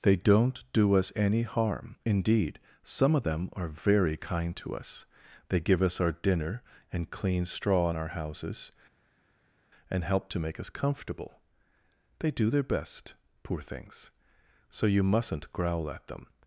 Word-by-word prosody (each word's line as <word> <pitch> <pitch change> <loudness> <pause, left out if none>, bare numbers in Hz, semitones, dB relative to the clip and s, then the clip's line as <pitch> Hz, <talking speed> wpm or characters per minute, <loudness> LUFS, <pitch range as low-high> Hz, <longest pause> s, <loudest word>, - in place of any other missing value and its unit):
They 100 -2 +7
don't 110 +7 +4
do 105 -3 +6
us 95 -1 +4
any 105 +2 +3
harm; 115 -2 -2
indeed, 105 -4 +2 0.2
some 140 +4 +4
of 145 - +3
them 80 -1 -2
are 90 -3 -4
very 80 +1 +2
kind 85 +1 -3
to - - -7
us - - -5 0.4
they 90 - +3
give 95 +3 +3
us 90 0 +2
our 85 -2 +2
dinner, 90 +5 -1 0.3
and 85 -3 -4
clean 90 -3 -1
straw 90 -1 +1
in 85 - -2
our 80 +3 -5
houses, 75 -2 -6 1.2
and 95 -2 -1
help 95 +2 0
to 95 - -3
make 80 0 -5
us - - -5
comfortable. 140 0 -4 0.8
They 155 - +1
do 110 -6 +2
their 145 +4 +3
best, - - -4 0.3
poor - - -4
things, - - -12 0.6
so - - -1
you 100 -1 +4
mustn't 95 -5 +1
growl 85 -3 -1
at 75 - -11
them." - - -12
95 Hz, 160 wpm, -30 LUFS, 85-105 Hz, 1.2 s, They